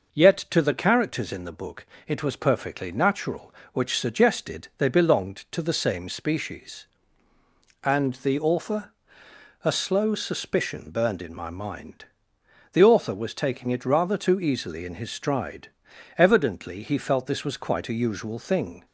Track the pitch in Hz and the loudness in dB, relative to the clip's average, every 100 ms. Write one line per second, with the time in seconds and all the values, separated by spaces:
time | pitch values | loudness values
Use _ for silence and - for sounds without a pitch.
0 | _ 147 180 - - 175 147 135 185 240 | _ 6 8 8 0 2 2 2 4 4
1 | - - 101 95 87 85 92 - - - | 2 -4 -6 -6 -8 -8 -10 -10 -20 -20
2 | - 151 147 - 147 123 - - 92 92 | -6 -4 -4 0 2 2 -2 -8 -8 0
3 | 185 190 - - - - - - 127 - | 0 0 -6 -8 -14 -20 -8 -4 -2 -2
4 | 120 110 208 - - 80 - _ 139 170 | -4 2 2 2 -10 -12 -12 _ 2 4
5 | 165 123 92 98 - - 156 156 123 90 | 6 4 2 -10 -8 -6 -4 -2 -2 -2
6 | 90 - 147 156 - - - - - _ | -6 -6 -4 -4 -6 -12 -14 -18 -20 _
7 | _ _ _ _ _ _ _ _ 139 143 | _ _ _ _ _ _ _ _ 0 2
8 | 139 127 143 139 156 170 - 214 - _ | 0 0 -2 0 0 0 -2 -6 -6 _
9 | _ - - - - _ 160 - - 190 | _ -20 -20 -20 -20 _ -2 -2 0 0
10 | 220 208 - - - 185 - - 76 95 | 2 -2 -4 -6 -2 -2 -2 -8 -6 0
11 | 117 92 85 82 82 87 104 87 78 - | 0 -2 -8 -10 -8 -8 -8 -10 -14 -18
12 | - _ _ _ _ _ _ 160 208 226 | -20 _ _ _ _ _ _ 6 8 8
13 | - 98 113 - 143 127 123 123 127 147 | 2 -6 -6 -2 -2 -2 -2 -2 2 2
14 | 175 202 - 190 165 123 92 80 90 87 | 2 -2 0 2 0 -2 -4 -8 -8 -8
15 | 113 - - 139 80 69 - _ _ - | -8 -6 -2 -2 -2 -10 -18 _ _ -20
16 | - - 180 220 139 85 - 90 107 143 | -12 4 6 6 2 -2 -10 -12 -4 -4
17 | - 135 127 139 147 - - 87 87 117 | 0 -2 0 -4 -4 -6 -2 -2 -2 -2
18 | 117 95 110 113 - 190 92 85 _ | 0 -2 -6 -8 -2 -2 -2 -10 _